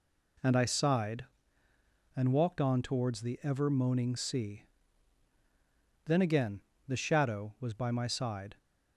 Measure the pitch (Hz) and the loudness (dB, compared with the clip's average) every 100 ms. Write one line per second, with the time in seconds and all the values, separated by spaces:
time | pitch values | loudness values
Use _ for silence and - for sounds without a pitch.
0 | _ _ _ _ 135 127 120 - 147 127 | _ _ _ _ 2 2 2 0 2 0
1 | 107 120 - _ _ _ _ _ _ _ | -2 -8 -12 _ _ _ _ _ _ _
2 | _ - 127 135 175 - 139 127 123 131 | _ 0 2 4 2 2 2 2 0 0
3 | 127 113 120 127 151 135 143 135 127 127 | 0 -2 -6 -6 -4 0 2 2 2 2
4 | 120 120 - 135 104 104 _ _ _ _ | 0 -4 -4 -4 -4 -10 _ _ _ _
5 | _ _ _ _ _ _ _ _ _ _ | _ _ _ _ _ _ _ _ _ _
6 | - 170 180 156 113 98 _ _ - 127 | 0 2 4 4 2 -4 _ _ -6 -6
7 | - 156 131 104 107 - 123 104 120 120 | 2 2 2 -2 -8 -8 -8 -4 -2 -2
8 | 120 - 123 101 98 - _ _ _ | -2 -4 -4 -6 -10 -18 _ _ _